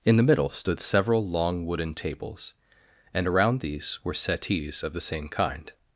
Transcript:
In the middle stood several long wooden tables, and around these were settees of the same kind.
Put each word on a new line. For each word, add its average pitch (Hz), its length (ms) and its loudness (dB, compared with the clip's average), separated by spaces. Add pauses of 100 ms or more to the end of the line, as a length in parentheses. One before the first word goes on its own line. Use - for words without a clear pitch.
In 113 140 6
the 113 60 6
middle 120 260 4
stood - 300 -4
several 98 480 2
long 85 380 0
wooden 82 280 -4
tables, - 600 -8 (600)
and 90 140 0
around 101 320 4
these 73 440 -6
were 82 120 -4
settees 80 680 -2
of 80 100 -6
the 85 80 -4
same 76 280 -2
kind. 73 420 -4 (240)